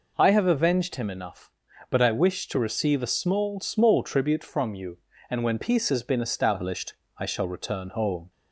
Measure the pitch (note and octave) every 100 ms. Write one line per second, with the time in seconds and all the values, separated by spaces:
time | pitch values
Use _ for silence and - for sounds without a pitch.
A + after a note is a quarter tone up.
0 | _ - E3 G#3 F#3 C#3+ E3 F3+ F3 -
1 | G#2 F#2+ F2+ - - _ _ - - C3
2 | A#2+ A2+ F#3 - - C3+ A2 - D3 C#3
3 | B2 - F3 G3+ G#3 G3+ - - A3+ E3
4 | - C#3 C#3 D3+ - D3+ A#2 G2 F#2 F2
5 | _ _ _ B2 A#2 A2+ - A#3+ - B2+
6 | - B2+ A#2 - A#2+ G2 F#2 F#2 - -
7 | _ - G2 - F#2 F2+ - G2+ F#2 A#2
8 | G#2+ F2 E2+ _ _